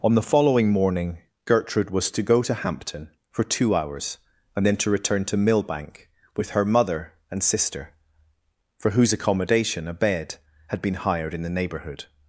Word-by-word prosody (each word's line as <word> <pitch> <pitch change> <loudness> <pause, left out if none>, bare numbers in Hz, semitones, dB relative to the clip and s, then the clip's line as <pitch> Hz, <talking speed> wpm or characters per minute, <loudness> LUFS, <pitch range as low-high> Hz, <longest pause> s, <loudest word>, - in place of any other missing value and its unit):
On 115 +1 +5
the 110 - +4
following 130 -5 +4
morning 90 -4 0 0.3
Gertrude 110 -3 +1
was 95 -1 +1
to 110 - -3
go 115 +4 +5
to 125 - -1
Hampton 75 +1 -6 0.2
for - - -1
two - - +1
hours, 70 -2 -4 0.4
and 100 - 0
then 100 0 +3
to 105 +1 +1
return 100 -1 0
to 105 +1 -2
Millbank, 100 -8 -1 0.3
with - - -4
her 105 - +2
mother 100 -7 +1 0.2
and 95 +1 -4
sister, 100 - +1 0.8
for 110 - 0
whose 120 0 +5
accommodation 105 -2 0
a 85 - -7
bed 90 -6 -1 0.4
had - - -5
been 100 -2 -1
hired 80 -3 -2
in 85 -1 -6
the 85 +1 -5
neighbourhood. 85 -5 -6
100 Hz, 170 wpm, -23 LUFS, 85-110 Hz, 0.8 s, On